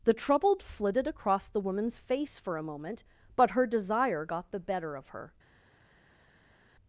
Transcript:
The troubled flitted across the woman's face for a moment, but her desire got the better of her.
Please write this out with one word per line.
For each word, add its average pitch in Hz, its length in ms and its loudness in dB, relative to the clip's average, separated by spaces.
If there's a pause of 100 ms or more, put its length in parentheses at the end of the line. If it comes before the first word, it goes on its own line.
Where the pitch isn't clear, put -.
The 226 120 4
troubled 381 480 2
flitted 202 420 0
across 196 420 -2
the - 120 -2
woman's 202 400 -2
face 277 400 -4
for 175 180 -6
a 156 60 -6
moment, 156 400 -8 (320)
but 247 160 6
her 254 160 4
desire 214 580 0
got 170 280 -6
the 208 80 -6
better 165 360 -6
of 135 140 -14
her. - 240 -14 (1600)